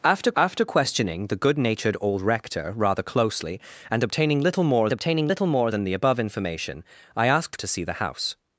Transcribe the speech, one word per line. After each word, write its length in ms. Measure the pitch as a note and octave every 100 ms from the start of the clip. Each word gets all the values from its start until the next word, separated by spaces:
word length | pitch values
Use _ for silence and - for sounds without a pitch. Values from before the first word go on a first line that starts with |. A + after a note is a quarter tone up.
After 280 | D#3+ G3 B3 -
after 300 | F3+ -
questioning 640 | A3+ D#3+ C3+ - G2+ E2 G2+
the 80 | G2+
good 200 | C3+ C#3+
natured 400 | A#2+ A2 A2 G2+
old 200 | G#2 G2
rector 520 | F#2+ A2+ - F2 D#2
rather 280 | A2 G#2 F#2+
closely, 580 | - B2+ A2 - D#2+ F#2 - - -
and 140 | A2+
obtaining 380 | A#2 - D3+ D3
little 240 | D#3+ F#3
more 260 | E3 A#2+ A2
obtaining 360 | A2+ E3 D#3+
little 220 | D3+ F#3+ F#3
more 240 | C3+ A#2
than 140 | G#2+
the 80 | G2
above 260 | F#2+ C3+ B2
information, 640 | A2 - F#2 E2 - D2 - - -
I 120 | - A#2+
asked 340 | D3+ - -
to 100 | -
see 160 | -
the 180 | E2+ E2
house. 360 | F2+ - - - _